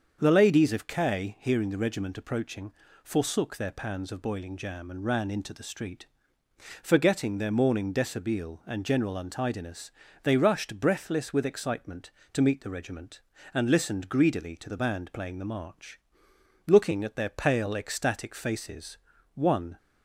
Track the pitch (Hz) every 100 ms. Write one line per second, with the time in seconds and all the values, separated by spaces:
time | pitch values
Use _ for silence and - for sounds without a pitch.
0 | _ _ 151 175 208 151 151 107 - -
1 | 160 98 98 - 127 123 104 98 113 107
2 | 95 90 - 117 117 - 101 _ _ _
3 | - 156 139 - 170 - 98 - 113 95
4 | 95 95 113 101 92 95 104 87 87 92
5 | 104 120 101 101 - - - - 107 87
6 | - _ _ _ _ _ - - - 165
7 | 170 196 110 101 107 110 131 110 98 95
8 | 123 113 95 107 82 80 - 107 98 135
9 | 104 92 90 - 127 104 85 85 - _
10 | - _ - 131 185 185 - 101 143 190
11 | - 160 - 143 127 - 135 117 - 90
12 | - _ _ - 135 139 98 92 87 85
13 | 92 - _ _ - 135 120 165 - 98
14 | 92 127 160 107 85 85 - 104 123 95
15 | 87 - 92 92 98 110 85 _ - -
16 | _ _ _ _ _ _ - 196 - 101
17 | 110 - 104 - 151 123 101 104 - -
18 | 127 107 - - 123 113 - 78 - -
19 | _ _ _ - 160 117 85 85 _ _